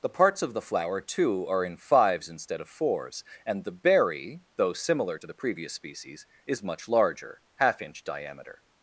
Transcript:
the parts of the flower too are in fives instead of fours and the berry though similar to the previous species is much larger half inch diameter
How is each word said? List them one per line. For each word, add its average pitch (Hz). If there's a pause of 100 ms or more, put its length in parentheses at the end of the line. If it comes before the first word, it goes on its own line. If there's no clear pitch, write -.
the 135
parts 190
of 123
the 110
flower 92
too 98
are 92
in 87
fives 98
instead 82
of 80
fours 82 (220)
and 98
the 101
berry 104 (140)
though 98
similar 101
to 80
the 80
previous 82
species 71 (220)
is 127
much 85
larger 107 (140)
half 127
inch 73
diameter 71 (200)